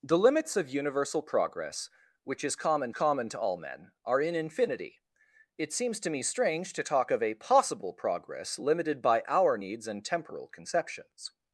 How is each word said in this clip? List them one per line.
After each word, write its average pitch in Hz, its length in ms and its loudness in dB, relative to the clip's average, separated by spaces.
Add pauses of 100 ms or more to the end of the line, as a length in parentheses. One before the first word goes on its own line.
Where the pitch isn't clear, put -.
"The 156 140 2
limits 277 400 4
of 165 100 -2
universal 139 540 -2
progress, 82 680 -4 (320)
which 131 200 -6
is 139 120 -2
common 147 360 0
common 139 380 0
to 110 100 -10
all 98 180 -2
men, 71 360 -14 (120)
are 131 160 2
in 170 140 -2
infinity, 160 640 -4 (600)
it 151 120 -4
seems 233 280 -4
to 180 100 -4
me 139 140 -2
strange 180 500 -2
to 151 100 -6
talk 135 280 0
of 117 100 8
a 110 140 4
'possible' 127 580 4
progress 85 640 -4
limited 147 460 0
by 117 240 6
our 147 320 4
needs 104 320 -8
and 101 160 -8
temporal 73 420 -6
conceptions." - 840 -6 (220)